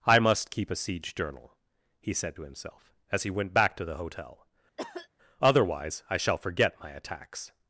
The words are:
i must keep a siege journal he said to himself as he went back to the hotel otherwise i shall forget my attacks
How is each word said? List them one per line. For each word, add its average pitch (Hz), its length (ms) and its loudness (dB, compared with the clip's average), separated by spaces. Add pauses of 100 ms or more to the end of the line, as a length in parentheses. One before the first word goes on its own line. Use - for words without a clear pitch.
i 117 120 8
must 110 320 4
keep - 220 -4
a 92 40 0
siege - 380 -6
journal 69 420 -6 (440)
he - 120 -4
said 87 240 -4
to 82 80 -12
himself - 500 -16 (180)
as 98 140 -2
he 101 60 -2
went 95 220 -4
back 104 220 4
to 92 100 -6
the 80 120 -6
hotel 80 500 -12 (960)
otherwise 90 680 2
i 95 100 -2
shall 87 200 0
forget 95 420 0
my 76 100 -14
attacks - 600 -12 (200)